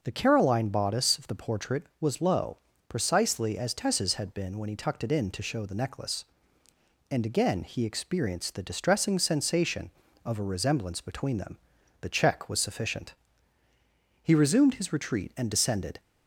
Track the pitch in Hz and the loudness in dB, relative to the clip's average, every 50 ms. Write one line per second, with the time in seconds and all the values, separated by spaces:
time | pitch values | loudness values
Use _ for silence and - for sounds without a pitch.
0 | _ - - - - 254 294 277 202 135 120 117 113 104 101 104 101 101 101 123 | _ -8 -6 2 4 6 6 6 6 6 4 4 2 2 2 2 2 2 0 0
1 | 131 - - - - - - - - - 113 104 - - 123 147 - _ _ _ | 2 0 0 0 -2 -8 -8 -8 -4 -4 -4 -4 -2 -2 -2 -4 -4 _ _ _
2 | 160 151 - - 160 180 175 127 - - - _ _ _ _ _ _ _ - 117 | -2 -2 0 2 2 2 2 2 0 -2 -8 _ _ _ _ _ _ _ -4 -2
3 | - - 165 190 233 220 - - 117 107 104 92 123 123 - - - 269 262 - | 0 4 4 4 4 2 0 -2 -2 -2 -2 -4 -4 -6 -6 -4 -2 -2 -2 0
4 | 101 90 - - 107 95 - 101 95 92 95 107 107 107 104 - - 156 - - | 0 0 -2 -2 -4 -6 -6 -8 -6 -6 -6 -6 -6 -6 -8 -4 -4 -4 -4 -4
5 | - 113 151 156 110 92 - - 104 - - 117 107 87 92 104 131 131 - - | -2 0 0 0 0 -2 -4 -6 -8 -6 -6 -6 -6 -4 -4 -4 -4 -4 -6 -10
6 | - - - - - _ _ _ _ _ _ _ _ - _ _ _ _ _ _ | -8 -6 -6 -8 -8 _ _ _ _ _ _ _ _ -20 _ _ _ _ _ _
7 | _ _ 143 123 110 110 117 196 247 240 117 87 82 - - 131 117 107 - - | _ _ -2 0 0 0 0 2 2 2 0 -2 -4 -4 -2 -2 -2 -2 -2 -8
8 | - _ - 185 135 101 87 82 - - _ - 90 - - - - 170 196 208 | -6 _ -2 0 0 -2 -2 -4 -6 -8 _ -8 -8 -6 -8 -2 2 2 2 4
9 | - 208 196 175 - - 165 147 - - - 170 170 - - - 87 90 _ _ | 2 0 0 0 0 0 0 0 0 0 0 0 0 0 -2 -6 -8 -10 _ _
10 | _ _ _ _ _ - 117 104 101 98 95 90 101 131 156 139 95 87 87 - | _ _ _ _ _ -4 -4 -2 -2 -4 -2 0 2 2 2 2 0 -4 -6 -6
11 | - - - - - 139 127 98 - - - _ _ _ _ _ _ _ _ _ | -8 -10 -8 -4 -2 -2 -2 -2 -4 -6 -12 _ _ _ _ _ _ _ _ _
12 | - 87 - - - 156 - - - - 104 - - 107 - - 113 104 - - | -10 -4 0 4 4 4 2 2 -8 -6 -4 -4 -4 -4 -4 -6 -6 -4 -4 -8
13 | - - - _ _ _ _ _ _ _ _ _ _ _ _ _ _ _ _ _ | -10 -14 -20 _ _ _ _ _ _ _ _ _ _ _ _ _ _ _ _ _
14 | _ _ _ _ _ - 165 151 151 143 165 254 294 277 - - 190 - - 147 | _ _ _ _ _ 4 6 6 6 6 6 6 6 6 4 2 -6 -4 -4 -4
15 | - - 143 98 - - _ - 127 107 107 - - - 113 98 85 73 - - | -2 -2 -2 -2 -2 -4 _ -4 -4 0 2 2 2 2 0 0 -2 -6 -10 -12
16 | _ _ _ _ _ | _ _ _ _ _